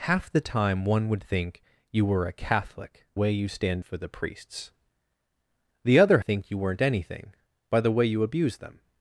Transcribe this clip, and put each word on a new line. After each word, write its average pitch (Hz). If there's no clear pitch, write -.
'Half 180
the 156
time 98
one 110
would 104
think 87
you 110
were 95
a 87
Catholic -
way 101
you 101
stand 92
for 92
the 87
priests; -
the 123
other 196
think 101
you 101
weren't 95
anything 98
by 117
the 113
way 120
you 110
abuse 151
them. -